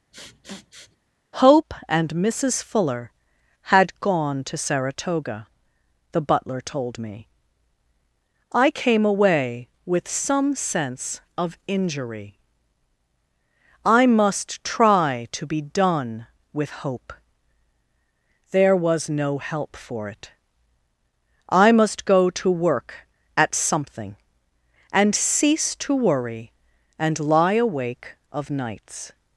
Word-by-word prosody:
Hope 290 +5 +7
and 160 0 0
Missus 225 +8 -1
Fuller 125 - -3 0.5
had 190 -2 +5
gone 150 -9 -2
to 165 - -8
Saratoga, 140 - -4 0.6
the - - 0
butler 130 0 -2
told 125 -2 -7
me. 110 -1 -13 1.3
I 255 +4 +5
came 235 -7 +1
away 160 -13 +1 0.2
with 175 -1 -2
some 280 0 0
sense 135 - -4
of 170 +1 -5
injury. 130 - -5 1.5
I 230 +6 +6
must 210 -5 +1
try 170 - +2
to - - -7
be 155 0 -4
done 145 - -2 0.2
with 150 -1 -5
Hope. 130 -6 -10 1.4
There 190 0 +5
was 165 -3 -1
no 145 -2 -3
help 150 +2 -7
for 105 -5 -10
it. 110 - -19 1.2
I 200 +6 +7
must 220 -3 +3
go 185 -2 +5
to 185 +1 -1
work 175 -1 -2 0.3
at - - +4
something 115 - -2 0.8
and 205 +2 +4
cease 305 +1 +2
to 280 -2 -2
worry 120 - -2 0.5
and 155 0 -1
lie 160 +5 +3
awake 135 - -3
of 145 +1 -8
nights. 120 -8 -9
160 Hz, 100 wpm, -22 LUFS, 130-200 Hz, 1.5 s, Hope